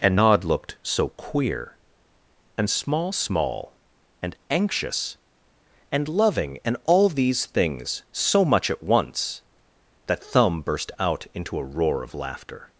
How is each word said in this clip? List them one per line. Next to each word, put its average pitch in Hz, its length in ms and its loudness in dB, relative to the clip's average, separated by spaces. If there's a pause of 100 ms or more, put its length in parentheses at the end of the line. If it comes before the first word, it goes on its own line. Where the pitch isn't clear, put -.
And 95 180 4
Nod 104 300 6
looked 80 380 -2
so - 320 0
queer, 78 600 -4 (800)
and 107 120 0
small 165 440 -2
small, 67 640 -2 (440)
and 90 140 -6 (140)
anxious, - 640 -2 (760)
and 143 200 0
loving, 156 560 0
and 117 180 0
all 190 240 6
these 131 380 0
things 73 640 -2
so - 320 2
much 127 260 4
at - 140 -4
once, - 580 0 (680)
that - 140 0
Thumb 90 400 2
burst 76 380 -4
out 90 340 -2
into 87 240 -6
a 69 60 -4
roar 69 400 0
of 60 100 -12
laughter. - 680 -10